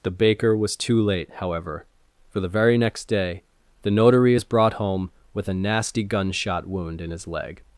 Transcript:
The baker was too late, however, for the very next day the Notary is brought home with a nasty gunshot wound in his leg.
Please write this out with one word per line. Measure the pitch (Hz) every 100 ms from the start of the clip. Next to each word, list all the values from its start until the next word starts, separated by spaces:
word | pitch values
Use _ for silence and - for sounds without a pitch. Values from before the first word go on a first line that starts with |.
The | 110
baker | 90 110 107 117
was | 110 104
too | - - 117
late, | 104 92 -
however, | - 92 85 80 78 - _ _ _ _
for | 101
the | 92
very | 101 117 120
next | 113 -
day | - 104 90 87 _ _ _ _
the | 104
Notary | 104 117 123 123
is | 123
brought | - 113 110
home | - 104 95 92 _ _
with | 104 101
a |
nasty | 95 98 110 107 120
gunshot | 101 104 95 95 104 87 85
wound | 95 82 82
in | 82
his | 82 -
leg. | 80 69 90 _